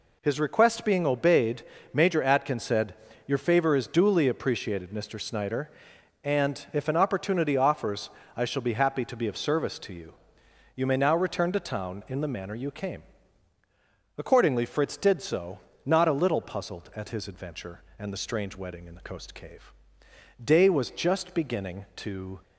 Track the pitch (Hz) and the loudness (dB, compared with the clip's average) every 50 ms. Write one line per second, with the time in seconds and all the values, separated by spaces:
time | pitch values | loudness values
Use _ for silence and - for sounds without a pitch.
0 | _ _ _ _ _ 147 135 143 151 139 - - 226 240 - - - 214 196 180 | _ _ _ _ _ 0 0 2 -2 0 4 6 6 6 4 0 0 0 2 2
1 | 170 147 127 120 - 175 175 147 117 113 120 - - - - - - - - 131 | 2 2 0 4 4 6 6 6 4 2 -2 -6 -10 -20 -20 -20 -20 -4 2 4
2 | 165 180 165 156 135 135 139 143 - - 131 117 - - 120 107 110 104 - - | 4 4 4 2 4 4 4 4 2 -2 -4 -4 0 0 2 2 2 0 -6 -18
3 | - - - - _ - 139 135 - - 170 175 160 160 147 139 117 - - 160 | -20 -20 -20 -18 _ -2 -2 0 2 4 4 4 6 4 2 2 0 2 2 4
4 | 190 208 202 175 147 131 117 - - 139 120 - - 113 104 95 90 87 101 107 | 4 6 4 4 4 2 0 0 -2 -2 -2 0 -2 -4 -4 -4 -4 -6 -8 -8
5 | 101 - - 107 - - - 107 104 101 110 127 151 - - - - - - - | -8 -8 -10 -10 -10 -6 -4 -4 -4 -2 -4 -6 -6 -8 -14 -20 -20 -20 -20 -20
6 | _ _ _ _ - 143 147 147 139 139 139 - - - - 151 - - 156 165 | _ _ _ _ -4 0 2 2 2 0 -2 -6 -12 -4 -4 -2 -2 0 2 2
7 | 185 - - 180 - - 190 180 156 143 139 131 131 147 151 - - 107 101 98 | 2 2 2 -4 -2 -2 0 0 2 2 2 4 4 2 2 2 -2 -4 -4 -4
8 | - - - - - - - - 123 120 - 135 113 120 110 107 135 135 - 139 | -8 -12 -16 -20 -20 -14 -4 -4 -4 -2 -2 -2 -2 -2 0 2 0 0 2 -2
9 | 120 - 127 113 117 107 95 - - - 151 160 139 101 - - - - 92 85 | -6 -6 -6 -4 -4 -4 -4 -4 -2 -2 0 0 -2 -4 -6 -10 -14 -12 -12 -14
10 | 80 80 - _ _ _ _ _ _ _ _ _ _ _ _ 127 131 131 131 131 | -14 -16 -20 _ _ _ _ _ _ _ _ _ _ _ _ -4 0 0 2 2
11 | 139 143 160 170 185 180 - - 170 175 185 196 - - 131 101 92 90 92 101 | 2 2 2 2 0 -2 0 -2 -2 0 -2 -4 -4 -4 -6 -4 -4 -6 -8 -10
12 | 101 - 127 139 151 147 127 98 95 98 107 117 131 143 - - - 185 113 78 | -10 -8 -6 -4 -4 -4 -4 -6 -6 -8 -8 -6 -8 -8 -8 -8 -8 -8 -8 -10
13 | - - _ _ _ _ _ _ _ _ _ _ _ _ _ _ _ _ _ _ | -14 -20 _ _ _ _ _ _ _ _ _ _ _ _ _ _ _ _ _ _
14 | _ _ _ - 147 - 269 247 190 156 127 120 120 - - 147 143 - - - | _ _ _ -10 2 4 4 6 6 4 2 2 -2 0 0 -2 -2 -2 -2 2
15 | - 196 190 151 - - 120 95 87 87 95 - - _ _ _ _ 135 160 160 | 2 2 2 2 -2 -4 -4 -4 -4 -8 -12 -14 -16 _ _ _ _ 2 4 4
16 | 170 165 143 143 170 185 170 117 - - - 104 90 - 101 85 - - - 110 | 4 2 2 2 2 2 2 0 -4 -4 -6 -6 -6 -6 -12 -12 -14 -12 -10 -10
17 | 104 - - 107 - 104 90 - 95 87 82 - - 87 85 - - - - - | -8 -6 -6 -6 -6 -8 -12 -12 -12 -12 -12 -12 -12 -12 -14 -14 -20 -20 -14 -10
18 | 101 104 98 95 - - 120 107 101 95 - 95 95 90 87 85 87 85 85 87 | -8 -8 -8 -8 -6 -4 -4 -4 -4 -6 -8 -10 -10 -10 -10 -12 -14 -16 -16 -16
19 | - - 95 82 - - - - - 80 80 85 - - - _ _ _ _ _ | -12 -12 -12 -10 -12 -16 -16 -16 -16 -16 -16 -18 -20 -20 -20 _ _ _ _ _
20 | - - - - - - _ - 120 120 151 170 190 196 180 143 120 - - - | -20 -20 -20 -20 -20 -20 _ -14 2 4 6 6 8 6 6 4 0 -2 -6 -2
21 | - 175 185 190 - - - 170 156 123 117 101 98 92 87 98 98 - _ - | 0 0 0 0 -4 -4 -4 -4 -2 -2 -4 -4 -4 -6 -8 -10 -14 -14 _ -10
22 | - 107 98 95 92 92 95 87 _ _ _ | -8 -6 -6 -6 -8 -10 -10 -14 _ _ _